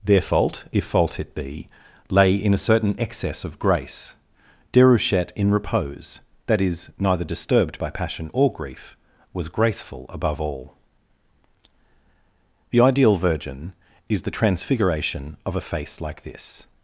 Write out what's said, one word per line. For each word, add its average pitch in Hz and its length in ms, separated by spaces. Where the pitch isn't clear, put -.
Their 98 180
fault, - 500
if 98 120
fault - 360
it 76 160
be, 73 340
lay 95 240
in 101 200
a 98 40
certain 110 400
excess - 480
of 78 140
grace. - 560
Déruchette 120 600
in 101 160
repose, 101 720
that 107 140
is, 90 280
neither 92 240
disturbed 82 560
by 78 120
passion 80 420
or 135 180
grief, - 460
was 85 140
graceful 104 640
above 78 300
all. 69 360
The 117 100
ideal 123 360
virgin 80 580
is 101 140
the - 80
transfiguration 87 1040
of 90 100
a 87 40
face - 400
like 76 220
this. - 440